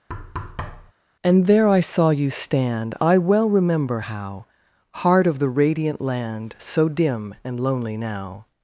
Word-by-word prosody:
And 180 +1 +4
there 215 +1 +5
I 195 -2 +5
saw 165 -1 +2
you 145 -2 0
stand, 120 -6 -3
I 170 +4 +5
well 205 +5 +2
remember 165 - 0
how, 100 -2 -10 0.5
Heart 180 +1 +3
of 165 -6 0
the 140 0 0
radiant 150 +3 -1
land 115 -4 -6
So 160 -1 0
dim 125 -11 -3
and 125 -1 -7
lonely 125 -4 -3
now. 105 -2 -9
140 Hz, 140 wpm, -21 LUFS, 115-175 Hz, 0.5 s, there